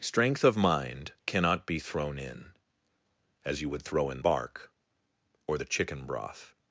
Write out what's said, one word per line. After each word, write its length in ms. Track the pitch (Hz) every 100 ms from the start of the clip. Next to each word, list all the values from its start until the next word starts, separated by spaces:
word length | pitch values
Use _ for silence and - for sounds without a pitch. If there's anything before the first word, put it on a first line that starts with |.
Strength 400 | - - 123 143
of 140 | 135 107
mind 540 | 95 76 64 65 71 - -
cannot 400 | 98 87 85 -
be 100 | 80
thrown 400 | - 85 73 71
in, 360 | 65 62 62 _ _ _ _ _ _ _ _ _
as 160 | 71 71
you 80 | 73
would 140 | 71
throw 260 | - 76 71
in 120 | 65
bark, 480 | 87 71 58 - - _ _ _ _ _ _ _ -
or 100 | 76
the 80 |
chicken 420 | 69 - - 73 65
broth." 500 | 62 50 - - _ _